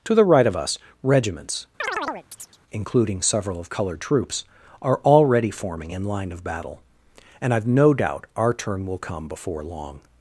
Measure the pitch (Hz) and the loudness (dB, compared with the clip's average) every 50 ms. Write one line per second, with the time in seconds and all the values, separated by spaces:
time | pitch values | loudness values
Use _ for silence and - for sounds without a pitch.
0 | _ - 226 220 214 185 160 135 123 113 90 82 69 - - - _ - _ _ | _ 2 4 4 6 8 8 8 6 4 2 -2 -6 -6 -8 -8 _ -20 _ _
1 | - 131 139 135 113 104 85 76 - - - - - _ _ _ 494 523 - 440 | 0 2 2 2 2 0 -6 -8 -10 -10 -10 -10 -10 _ _ _ -6 -6 -4 -4
2 | - 330 269 185 - _ - _ - _ _ _ _ _ - 107 101 - - 127 | -6 -6 -8 -10 -14 _ -20 _ -20 _ _ _ _ _ -10 -8 -8 0 2 2
3 | 110 101 98 90 - - - 107 95 101 90 85 85 - - - 104 92 82 73 | 2 2 -2 -2 -2 -2 -2 -2 -2 -4 -8 -8 -8 -8 -4 -4 -4 -4 -4 -8
4 | - - 147 127 95 - - - - _ _ _ _ - - _ - 131 127 - | -2 0 0 0 0 -2 -8 -12 -12 _ _ _ _ -20 -18 _ -2 -2 -2 2
5 | - 143 143 151 151 135 120 120 113 104 - - - 95 82 80 80 82 90 92 | 4 6 6 6 6 6 4 4 2 0 -4 -6 -8 -8 -8 -8 -10 -8 -8 -6
6 | 98 104 104 98 98 90 85 87 87 90 85 82 73 69 - - _ _ _ _ | -4 -4 -4 -4 -6 -8 -10 -8 -8 -8 -8 -8 -8 -12 -14 -16 _ _ _ _
7 | _ _ _ - - - - _ 135 127 120 113 107 120 123 135 147 151 143 123 | _ _ _ -20 -20 -20 -14 _ 0 0 0 0 2 2 4 6 6 6 6 4
8 | 104 78 69 71 - _ _ - 113 117 120 - - 113 98 95 95 95 92 90 | 0 -2 -4 -6 -12 _ _ 0 0 0 0 -2 -6 -6 -6 -4 -4 -6 -6 -8
9 | - - 92 78 78 76 78 - - 98 85 76 76 80 85 78 76 73 71 71 | -8 -8 -8 -8 -8 -10 -12 -10 -8 -8 -8 -6 -8 -10 -10 -10 -10 -12 -14 -16
10 | _ _ _ _ | _ _ _ _